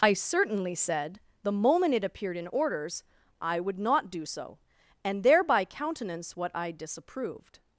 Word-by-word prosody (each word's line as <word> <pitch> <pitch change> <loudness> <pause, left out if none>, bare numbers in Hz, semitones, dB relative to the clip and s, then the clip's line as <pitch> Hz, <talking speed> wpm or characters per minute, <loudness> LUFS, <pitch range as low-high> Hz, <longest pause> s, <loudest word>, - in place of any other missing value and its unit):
I 215 -1 +8
certainly 195 - +1
said, 160 +2 -1 0.2
the 205 - 0
moment 280 - +4
it 225 -4 +2
appeared 190 -2 -4
in 175 0 -7
Orders, 175 - -2 0.4
I 170 +1 -1
would 190 +2 -4
not 245 +6 +2
do 170 -4 -7
so, - - -9 0.5
and 195 +1 -2
thereby 295 - +7
countenance 215 - -6
what 175 0 -4
I 170 0 -4
disapproved. 160 +11 -9
195 Hz, 155 wpm, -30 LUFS, 170-250 Hz, 0.5 s, I